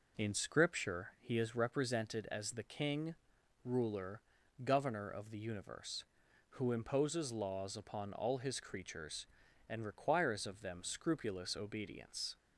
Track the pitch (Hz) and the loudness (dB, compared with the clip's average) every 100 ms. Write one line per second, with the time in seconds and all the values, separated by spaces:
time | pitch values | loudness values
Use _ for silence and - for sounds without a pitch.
0 | _ - 104 101 - 147 170 - - 87 | _ -2 0 0 2 6 6 4 -2 -2
1 | 90 - - 117 110 120 117 143 123 120 | -6 -14 0 2 2 2 2 2 2 2
2 | 107 113 98 104 104 117 - - 147 147 | 0 -4 -2 -4 -2 -4 -8 -2 0 0
3 | 160 165 _ _ _ _ 123 123 117 104 | -2 -6 _ _ _ _ 0 2 4 0
4 | 92 104 _ _ _ - 123 139 139 104 | -4 -8 _ _ _ -6 4 4 4 -2
5 | 104 - 107 107 110 107 - 55 - - | -4 -6 -6 -6 -4 -4 -6 -10 -8 -8
6 | - _ _ - _ - 123 117 113 139 | -10 _ _ -20 _ 0 2 2 4 4
7 | 147 165 143 113 98 95 98 104 - 107 | 4 2 -2 0 0 0 -2 -6 -4 -4
8 | 101 - 110 135 135 120 - 101 90 85 | -4 0 0 2 0 -4 -6 -8 -6 -8
9 | 76 - - - - - - 113 104 - | -6 -8 -10 -20 -20 -20 -6 -4 -4 -2
10 | - 165 156 104 107 98 98 87 - - | 2 4 4 2 -4 -4 -6 -6 -6 -2
11 | - 151 113 92 90 - 101 107 101 - | 0 2 0 -2 -2 -4 -2 -4 -4 -8
12 | - - - - _ | -10 -6 -6 -6 _